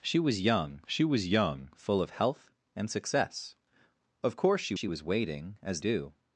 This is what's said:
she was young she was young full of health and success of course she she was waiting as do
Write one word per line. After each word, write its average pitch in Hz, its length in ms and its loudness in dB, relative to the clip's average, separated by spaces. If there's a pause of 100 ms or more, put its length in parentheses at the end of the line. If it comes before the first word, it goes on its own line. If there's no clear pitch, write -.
she - 180 0
was 127 220 2
young 85 440 0
she - 200 0
was 120 240 2
young 80 480 2
full 101 260 0
of 80 80 -2
health - 420 -2 (240)
and 104 140 -4
success - 640 -2 (680)
of 120 120 0
course 190 240 2
she - 160 -4
she 95 160 -4
was 78 160 -6
waiting 87 580 -4
as 90 200 -4
do 82 340 -2 (220)